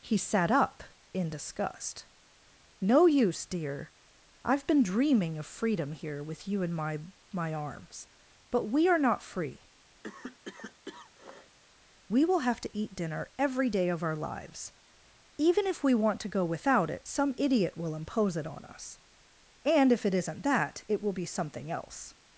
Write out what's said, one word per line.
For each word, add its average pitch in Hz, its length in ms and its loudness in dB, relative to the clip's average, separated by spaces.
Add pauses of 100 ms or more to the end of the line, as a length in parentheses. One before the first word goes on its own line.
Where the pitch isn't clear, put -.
He - 160 0
sat 180 320 2
up 247 340 2 (300)
in 180 160 -2
disgust - 760 -8 (760)
"No 247 240 6
use, 269 400 4
dear. 151 460 -6 (520)
I've 277 220 0
been 302 160 4
dreaming 196 560 2
of 151 80 -8
freedom 170 460 -2
here 147 320 -8
with 156 240 -10
you 196 160 -2
in 170 100 -2
my 156 280 -4 (300)
my 165 220 -4
arms. 151 540 -10 (420)
But 240 140 0
we 277 240 2
are 359 100 4
not 262 240 2
free; - 400 -8 (2500)
we 254 160 4
will 359 140 2
have 247 200 0
to - 180 -6
eat 208 200 -6
dinner 160 320 -6 (100)
every 262 300 2
day 190 180 2
of 170 160 0
our 160 140 -2
lives. - 560 -10 (640)
Even 349 280 4
if 381 160 -2
we 269 140 4
want 214 240 2
to - 160 -8
go 190 80 2
without 165 480 2
it - 160 -8
some 277 300 0
idiot 254 400 2
will 160 180 -4
impose 165 400 -2
it 151 120 -4
on - 180 -12
us. - 340 -18 (640)
And 269 300 6
if 220 120 2
it 190 80 2
isn't 175 300 -2
that 226 440 0
it 202 160 0
will 202 100 -2
be 180 140 -4
something 147 420 -6
else." - 460 -10 (240)